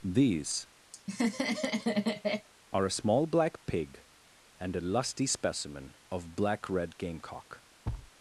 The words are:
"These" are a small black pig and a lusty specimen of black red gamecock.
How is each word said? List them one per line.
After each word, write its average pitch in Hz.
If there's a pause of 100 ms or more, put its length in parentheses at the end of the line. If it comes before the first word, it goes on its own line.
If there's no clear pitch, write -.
"These" 95 (2000)
are 95
a 92
small 120
black 160
pig 76 (560)
and 92
a 90
lusty 113
specimen 73 (140)
of 87
black 104
red 87
gamecock. - (600)